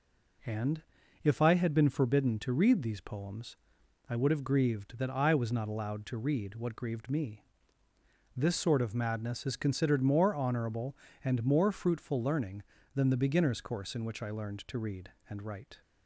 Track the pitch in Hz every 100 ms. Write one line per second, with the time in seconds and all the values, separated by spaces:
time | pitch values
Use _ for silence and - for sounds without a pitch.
0 | _ _ _ _ - 110 123 156 _ _
1 | _ _ 151 - 156 175 175 151 147 -
2 | 127 143 135 110 - 123 214 226 113 104
3 | - 104 101 104 120 - _ _ _ _
4 | - 120 139 156 127 139 127 110 98 117
5 | 131 131 147 156 113 117 107 107 104 107
6 | 104 117 131 139 98 110 120 113 120 113
7 | 120 147 135 107 _ _ _ _ _ _
8 | _ _ _ 127 156 175 170 143 120 113
9 | 117 113 117 - 135 - 143 135 151 143
10 | 131 147 190 151 127 120 113 113 127 -
11 | - - 135 127 120 147 202 - 180 170
12 | - 131 120 156 101 101 - _ _ 135
13 | 131 131 139 160 156 113 - 107 95 120
14 | 113 107 104 107 104 101 - 123 110 95
15 | 92 _ _ 104 107 101 - - _ _